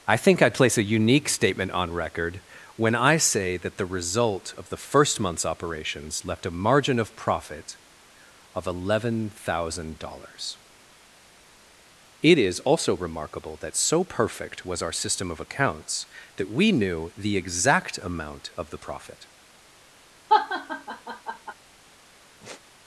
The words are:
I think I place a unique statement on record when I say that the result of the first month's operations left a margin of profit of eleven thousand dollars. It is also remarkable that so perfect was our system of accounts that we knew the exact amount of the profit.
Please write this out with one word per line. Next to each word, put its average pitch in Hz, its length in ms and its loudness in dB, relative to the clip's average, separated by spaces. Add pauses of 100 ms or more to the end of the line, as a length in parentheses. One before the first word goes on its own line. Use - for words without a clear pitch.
I 107 100 4
think 185 240 6
I 139 80 8
place - 280 6
a 104 120 2
unique 113 400 4
statement 95 420 0
on 90 200 0
record 85 500 -4 (340)
when 113 200 4
I 135 220 6
say 92 400 2
that 90 200 -8
the 101 80 -2
result 92 720 -2
of 80 120 -16
the 87 80 -8
first - 420 2
month's 87 260 -2
operations 78 800 -6
left 90 220 -6
a 90 40 -4
margin 123 460 2
of 113 180 -2
profit - 600 -6 (800)
of 90 100 -6
eleven 107 640 -2
thousand 82 720 -6
dollars. - 580 -14 (1600)
It 156 200 8
is 92 220 2
also 127 340 2
remarkable 82 640 -8
that 78 180 -10
so - 280 2
perfect - 640 -4
was 90 160 -4
our 82 100 -4
system - 380 -4
of 80 100 -8
accounts 80 680 -4 (320)
that 98 120 -4
we 175 220 4
knew 87 440 0
the 101 220 -2
exact 92 600 0
amount 76 580 -8
of 82 140 -8
the - 80 -12
profit. - 520 -14 (3500)